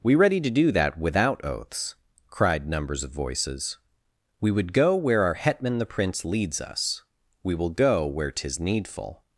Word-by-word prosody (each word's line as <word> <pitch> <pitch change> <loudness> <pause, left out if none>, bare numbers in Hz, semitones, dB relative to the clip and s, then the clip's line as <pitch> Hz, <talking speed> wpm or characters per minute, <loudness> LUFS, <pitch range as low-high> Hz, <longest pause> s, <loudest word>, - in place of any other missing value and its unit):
"We 125 +5 +6
ready 195 +2 +6
to 135 - 0
do 145 +7 +4
that 75 -1 +2
without 80 -1 +1
oaths!" - - -5 0.3
cried 75 -4 +1
numbers 75 -2 -3
of 70 - -10
voices. 65 -1 -3 0.6
"We 105 - +2
would 100 -4 -1
go 170 - +5
where 120 - +3
our 90 -2 +2
hetman 125 - -1
the 115 - -1
prince 100 -4 -2
leads 105 -7 -2
us; - - -2 0.4
we 90 -2 -1
will 85 0 -2
go 85 - +3
where 75 0 -3
'tis 70 +3 -4
needful." 95 +3 -4
90 Hz, 175 wpm, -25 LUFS, 75-120 Hz, 0.6 s, We